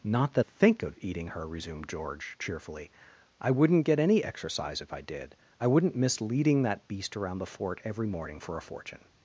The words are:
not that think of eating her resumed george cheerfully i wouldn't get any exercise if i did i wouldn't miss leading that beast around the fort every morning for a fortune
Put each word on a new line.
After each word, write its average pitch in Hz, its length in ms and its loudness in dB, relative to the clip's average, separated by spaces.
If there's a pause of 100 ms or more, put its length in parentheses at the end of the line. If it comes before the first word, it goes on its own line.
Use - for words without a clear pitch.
not 120 300 2
that 123 120 4
think 220 440 4
of 76 160 -6
eating 85 300 -6
her 80 180 -8
resumed 80 420 -8
george 76 500 -8
cheerfully 78 520 -8 (480)
i 127 120 2
wouldn't 156 340 6
get 151 140 4
any 185 240 4
exercise 76 580 -6
if - 120 -12
i 73 80 -10
did 69 340 -10 (240)
i 120 80 0
wouldn't 160 280 4
miss 127 260 0
leading 139 420 2
that 101 240 -2
beast 98 300 -8
around 95 220 -4
the 95 60 -4
fort 92 380 -6
every 110 240 -4
morning 78 320 -6
for 82 180 -6
a 78 40 -4
fortune - 440 -14 (200)